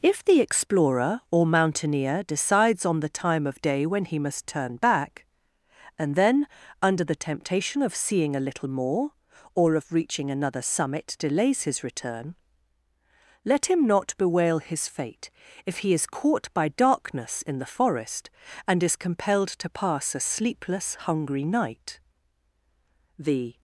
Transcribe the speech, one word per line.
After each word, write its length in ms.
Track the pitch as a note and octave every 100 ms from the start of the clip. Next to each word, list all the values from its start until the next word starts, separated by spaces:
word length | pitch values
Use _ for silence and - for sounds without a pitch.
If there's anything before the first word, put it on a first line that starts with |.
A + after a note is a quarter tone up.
If 240 | E4+ G4+
the 160 | - E4+
explorer 800 | - - - G3 D3 B2+ C3 A3+ _
or 160 | E3+
mountaineer 760 | E3 E3 D#3+ D3+ D#3 C#3+ C3+ E3
decides 640 | G3+ D3+ - G3+ A3+ G#3+ F3
on 140 | D#3+
the 80 | D3+
time 360 | - F3 D#3+
of 160 | C#3+ C3+
day 240 | D#3 C#3
when 200 | D#3 G3+
he 120 | F3+ D#3
must 300 | C#3+ - -
turn 300 | D3+ B2+ B2
back, 500 | A#3+ F3+ D3 - _ _ _ _ _ _ - -
and 180 | D3+
then, 320 | C#3+ G3+ C4+ C#4+ - - -
under 220 | F#3+ F#3
the 240 | E3+ D#3 -
temptation 560 | D3 - F#3 - C#4+
of 120 | B3+
seeing 400 | - - G3 D3+
a 40 | C#3
little 300 | C3+ - C3+
more, 420 | C3+ B2+ F3+ C#4+ _ _ - -
or 220 | - E3+
of 160 | D#3+ -
reaching 400 | E3 - - C#3
another 320 | C#3 C#3+ B2+
summit, 520 | - - C#3 D3 - -
delays 440 | D3+ D3+ B3+ C4
his 200 | - -
return, 500 | B2 - B2+ A#2 C#3+ F3 _ _ _ _ _ _ _ _ _ _
let 220 | G#3 C#4 -
him 180 | F4+
not 300 | B3 G3+ - -
bewail 400 | F#3 F3 E3+ D#3+
his 300 | - D#3+ -
fate 420 | - B2 - - _ - - -
if 120 | F3
he 140 | G3+
is 140 | E3 -
caught 440 | - - - -
by 180 | - D#3
darkness 720 | - C4 - - C#3 A2+ -
in 160 | - C3+
the 120 | C3
forest 600 | - B3+ B2+ A2+ - - _ - - -
and 140 | F3+
is 140 | E3+
compelled 540 | - F3+ E3+ - G3+ G3
to 200 | - F3
pass 460 | - F#3+ D3 -
a 40 | C3+
sleepless, 760 | - - A3+ - - F#3 -
hungry 500 | - - D#3 C#3+ C#3
night. 540 | D3+ A#3 D3+ A#2 - - _ _ _ _ _ _ _ _ _ _ _ -
The 420 | D3+ C3+ A#2+ - _ _